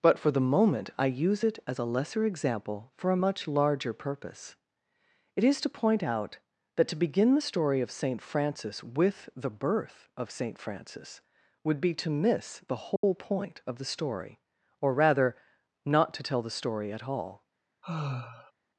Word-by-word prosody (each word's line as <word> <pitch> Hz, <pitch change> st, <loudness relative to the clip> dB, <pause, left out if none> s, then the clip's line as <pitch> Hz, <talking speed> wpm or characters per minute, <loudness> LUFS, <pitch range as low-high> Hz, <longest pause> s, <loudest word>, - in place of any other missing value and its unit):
But 165 Hz, -, +8 dB
for 150 Hz, -, +3 dB
the 135 Hz, -1 st, +2 dB
moment 190 Hz, +12 st, +4 dB
I 135 Hz, -, +3 dB
use 175 Hz, -, +2 dB
it 225 Hz, 0 st, +2 dB
as 125 Hz, -, -4 dB
a 120 Hz, -, -1 dB
lesser 140 Hz, -, 0 dB
example 120 Hz, -, -3 dB
for 185 Hz, 0 st, 0 dB
a 185 Hz, -, +3 dB
much 190 Hz, 0 st, +1 dB
larger 145 Hz, -4 st, +2 dB
purpose. 140 Hz, +3 st, -9 dB, 0.8 s
It 195 Hz, -, 0 dB
is 275 Hz, +3 st, +6 dB
to 295 Hz, -, +1 dB
point 220 Hz, -5 st, +2 dB
out 110 Hz, -, -3 dB, 0.4 s
that 165 Hz, -, +5 dB
to -, -, -2 dB
begin 195 Hz, -, +5 dB
the 295 Hz, -, +4 dB
story 160 Hz, -, +1 dB
of 120 Hz, -, -3 dB
Saint 130 Hz, -5 st, -3 dB
Francis 145 Hz, -8 st, -3 dB
with 170 Hz, +11 st, +1 dB
the 125 Hz, -, -4 dB
birth 105 Hz, -, -3 dB
of -, -, -6 dB
Saint -, -, -6 dB
Francis -, -, -11 dB, 0.4 s
would 155 Hz, -2 st, +1 dB
be 175 Hz, +2 st, +1 dB
to 160 Hz, 0 st, -2 dB
miss 180 Hz, +11 st, +1 dB
the -, -, -6 dB
whole 195 Hz, -1 st, +3 dB
point 200 Hz, +2 st, -5 dB
of 130 Hz, -1 st, -7 dB
the 135 Hz, -, -7 dB
story, -, -, -5 dB, 0.4 s
or 140 Hz, -2 st, +3 dB
rather 140 Hz, -3 st, +5 dB, 0.5 s
not 150 Hz, +2 st, +4 dB
to -, -, -7 dB
tell 125 Hz, -5 st, -1 dB
the 115 Hz, -, -8 dB
story 110 Hz, -2 st, -3 dB
at 110 Hz, +4 st, -9 dB
all. 135 Hz, 0 st, -6 dB
145 Hz, 175 wpm, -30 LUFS, 130-190 Hz, 0.8 s, But